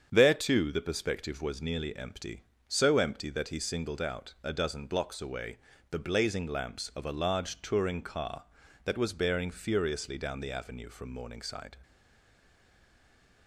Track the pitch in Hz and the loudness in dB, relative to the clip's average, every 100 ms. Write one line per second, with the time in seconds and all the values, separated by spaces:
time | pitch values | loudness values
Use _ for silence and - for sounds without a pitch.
0 | _ 107 139 151 - 123 76 78 85 80 | _ 10 10 8 4 6 6 0 -2 -4
1 | - 67 - 71 76 69 80 82 76 - | -2 -4 -4 -4 -4 -2 -2 -2 -4 -6
2 | 64 - 60 55 _ _ _ - 135 143 | -10 -10 -10 -10 _ _ _ 4 6 6
3 | 82 - 78 71 76 80 - 85 78 73 | 4 0 -4 -4 -4 -4 -2 -2 -4 -2
4 | 80 62 - - 78 78 80 73 71 90 | -4 -4 -12 -10 -6 -2 -2 -4 -2 -2
5 | 85 - 71 64 58 - - - _ 85 | -2 -6 -8 -6 -8 -12 -20 -20 _ -6
6 | 82 98 113 98 82 71 62 - - 73 | 2 4 4 0 -2 -2 -4 -8 -8 -6
7 | 71 73 87 95 90 - - 104 92 87 | -4 0 2 0 -2 -10 0 2 2 -2
8 | - - 67 - - - - - - 117 | -6 -6 -6 -8 -14 -20 -20 -8 -4 0
9 | 117 87 90 90 90 - - 107 80 73 | 0 2 2 2 0 -4 0 2 2 0
10 | - 67 71 67 69 65 - 60 57 - | -4 -6 -4 -4 -4 -6 -6 -12 -12 -12
11 | 64 64 60 - - - - - - _ | -10 -8 -10 -10 -10 -10 -12 -18 -20 _
12 | _ _ _ _ _ _ _ _ _ _ | _ _ _ _ _ _ _ _ _ _
13 | _ _ _ _ | _ _ _ _